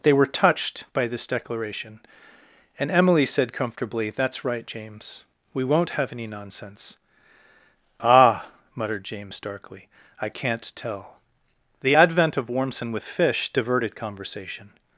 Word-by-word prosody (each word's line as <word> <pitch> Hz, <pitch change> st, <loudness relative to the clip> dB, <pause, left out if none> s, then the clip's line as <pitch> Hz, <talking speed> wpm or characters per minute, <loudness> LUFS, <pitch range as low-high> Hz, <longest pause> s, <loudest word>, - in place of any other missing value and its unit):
They 150 Hz, -, +7 dB
were 140 Hz, 0 st, +6 dB
touched -, -, +2 dB
by 130 Hz, -3 st, +1 dB
this 120 Hz, 0 st, -3 dB
declaration, 110 Hz, -3 st, -6 dB, 0.8 s
and -, -, -2 dB
Emily 175 Hz, -4 st, +6 dB
said 125 Hz, -2 st, +1 dB
comfortably: 115 Hz, -3 st, -4 dB
"That's 130 Hz, +3 st, -2 dB
right, 120 Hz, -3 st, -3 dB
James, 110 Hz, -1 st, -9 dB, 0.3 s
we 130 Hz, -, -2 dB
won't 155 Hz, +6 st, +2 dB
have 140 Hz, -3 st, -2 dB
any 115 Hz, -1 st, -9 dB
nonsense." 105 Hz, -1 st, -8 dB, 1.0 s
"Ah!" 120 Hz, -4 st, +7 dB, 0.3 s
muttered 110 Hz, -3 st, -4 dB
James 100 Hz, -1 st, -8 dB
darkly, 100 Hz, -1 st, -12 dB, 0.3 s
"I -, -, -4 dB
can't 115 Hz, -1 st, -4 dB
tell." -, -, -9 dB, 0.6 s
The 135 Hz, +2 st, +4 dB
advent 165 Hz, 0 st, +6 dB
of 125 Hz, -4 st, -2 dB
Warmson 125 Hz, -2 st, -2 dB
with 110 Hz, -, -5 dB
fish -, -, +1 dB
diverted 120 Hz, -2 st, 0 dB
conversation. 100 Hz, -1 st, -6 dB
115 Hz, 130 wpm, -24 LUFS, 105-130 Hz, 1.0 s, They